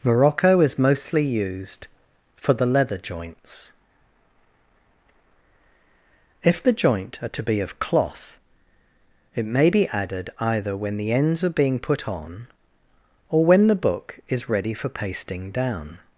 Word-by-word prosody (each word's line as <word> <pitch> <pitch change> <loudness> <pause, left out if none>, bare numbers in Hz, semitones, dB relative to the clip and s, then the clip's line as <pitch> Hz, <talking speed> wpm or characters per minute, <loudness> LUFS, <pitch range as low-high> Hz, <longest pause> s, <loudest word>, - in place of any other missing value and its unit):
Morocco 145 +9 +5
is 145 -3 +3
mostly 140 +4 +2
used 95 -7 -4 0.5
for - - +2
the 125 - 0
leather 125 -5 +2
joints. 85 -3 -9 2.7
If 170 +1 +3
the 250 - +5
joint 115 - 0
are - - -5
to - - -6
be 110 -2 0
of 95 -4 -6
cloth, - - -2 1.0
it 115 - -2
may 135 +9 +4
be 200 +2 +4
added 95 -3 -5
either 110 -3 -2
when 105 0 -5
the 105 +1 -3
ends 155 +8 +2
are 180 - +3
being 135 -6 +1
put 145 0 -2
on, 90 +7 -9 0.8
or 160 +1 +3
when 185 +5 +7
the 215 - +5
book 190 - -3
is 125 -1 -3
ready 110 0 -1
for - - -5
pasting 95 -1 -5
down. 95 -9 -5
120 Hz, 135 wpm, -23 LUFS, 100-150 Hz, 2.7 s, when